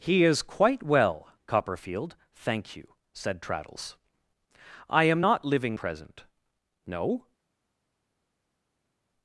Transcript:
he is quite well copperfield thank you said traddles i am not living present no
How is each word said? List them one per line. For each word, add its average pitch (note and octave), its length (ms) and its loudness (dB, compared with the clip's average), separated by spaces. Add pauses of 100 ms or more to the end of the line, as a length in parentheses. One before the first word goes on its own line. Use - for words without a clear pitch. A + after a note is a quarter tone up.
he F3 220 2
is D#3+ 180 4
quite B3+ 400 2
well A#2 460 2 (180)
copperfield G2 680 -4 (180)
thank - 420 -6
you - 200 -20 (180)
said F#2+ 260 -6
traddles - 580 -10 (920)
i D#3 140 4
am E3 180 4
not F#3+ 260 2
living B2+ 320 -2
present D#2 480 -10 (640)
no G2 400 -6 (2000)